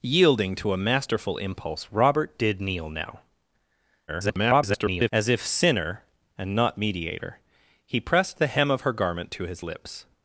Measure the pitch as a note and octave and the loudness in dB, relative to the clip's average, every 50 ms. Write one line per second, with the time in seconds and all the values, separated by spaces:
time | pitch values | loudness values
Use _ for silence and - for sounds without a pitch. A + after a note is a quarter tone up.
0 | - B2 C#3 F3 F3+ D#3 C3+ G#2+ G2+ F#2+ F#2+ - - G#2 F#2+ F#2 G2 A2 B2+ C#3 | -2 2 4 6 6 6 6 4 2 -2 -2 -2 -2 -2 0 0 2 2 0 0
1 | C3+ - A#2 G#2+ - G2+ F2 - F#2+ G2 F#2+ - - E2 D#2+ - - - G2+ G#2+ | 0 -2 -4 -2 -2 -4 -4 -4 -4 -6 -6 -6 -6 -8 -8 -8 -10 -6 2 4
2 | A#2+ C#3 C#3 D3+ D3+ - _ - A#2 G#2+ G#2 F#2 G2 G2 F#2 F2 D#2+ D#2 D#2 D#2+ | 4 4 4 2 -2 -4 _ -2 0 0 0 -2 -4 -4 -4 -4 -6 -8 -8 -8
3 | E2 - - - _ _ _ _ _ _ _ _ _ _ _ _ _ _ _ _ | -8 -10 -12 -20 _ _ _ _ _ _ _ _ _ _ _ _ _ _ _ _
4 | _ - D2+ F#2+ G2 G#2 - F#2+ G#2+ A#2 B2 C#3+ B2 G2+ G2+ - - G2+ F#2 F2 | _ -8 -6 -2 -2 -2 0 2 2 4 4 4 4 2 -2 0 0 -2 2 2
5 | A#2+ A2 - A2 G#2+ A#2+ B2 A2+ - - - - - F3 C3+ G2+ D#2 E2 F#2 - | 0 2 2 0 2 2 0 0 0 -6 -2 2 4 4 4 2 -2 -4 -8 -10
6 | _ _ _ _ _ _ _ - F#2 F#2+ G2 A2 A#2+ A2+ - G2+ G#2 G#2+ F#2+ F2+ | _ _ _ _ _ _ _ -8 -6 -2 0 2 2 0 0 -2 -2 -2 -2 -4
7 | E2 E2 E2+ - - - - _ _ _ _ _ _ _ _ _ _ _ - A#2 | -6 -6 -8 -8 -10 -12 -14 _ _ _ _ _ _ _ _ _ _ _ -4 -4
8 | - - E3+ F3+ F#3+ - - - D#3 C3+ - D3 C#3+ C#3+ C3+ B2+ - C3+ A#2 G#2+ | 0 2 2 2 2 0 -2 -2 -2 0 2 2 2 2 2 0 0 -4 0 0
9 | G2+ F2 E2+ F2 F2 - - - F#2 F2 F2+ - F2 E2 D#2+ - _ - - - | 0 0 0 -4 -6 -8 -8 -8 -6 -8 -6 -8 -8 -10 -10 -10 _ -16 -16 -16
10 | - _ _ _ | -18 _ _ _